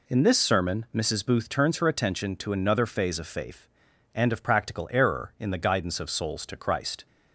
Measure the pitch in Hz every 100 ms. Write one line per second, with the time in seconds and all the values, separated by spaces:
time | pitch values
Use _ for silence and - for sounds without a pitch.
0 | _ 127 185 254 - 104 90 104 113 113
1 | 107 110 - 120 - - 147 160 165 -
2 | 104 92 101 92 104 98 98 107 117 -
3 | 92 82 80 - 64 - _ _ _ _
4 | _ - 120 113 - 107 - - 82 123
5 | 123 67 - _ 104 92 98 95 87 -
6 | 78 - 80 76 - - - 80 - -
7 | - _ _